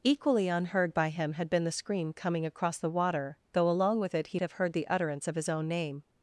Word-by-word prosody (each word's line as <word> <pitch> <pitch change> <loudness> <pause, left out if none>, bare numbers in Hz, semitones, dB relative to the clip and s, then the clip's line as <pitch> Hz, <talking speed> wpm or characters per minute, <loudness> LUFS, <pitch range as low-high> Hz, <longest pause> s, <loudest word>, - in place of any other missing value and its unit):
Equally 265 -6 +4
unheard 180 0 +1
by 160 -1 +3
him 155 -1 -2
had 165 0 -4
been 175 0 +3
the 165 - -1
scream 165 -1 -2
coming 170 -1 -2
across 165 0 -2
the 165 - -1
water, 155 -5 -1
though 175 -1 +5
along 190 +6 +3
with 185 -4 -2
it 155 -1 0
he 180 - -3
have 180 - -2
heard 180 -3 0
the 165 -4 -2
utterance 165 -4 0
of 165 - -3
his 160 +1 -2
own 160 -1 -1
name! 155 -4 -3
170 Hz, 240 wpm, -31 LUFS, 160-180 Hz, -, though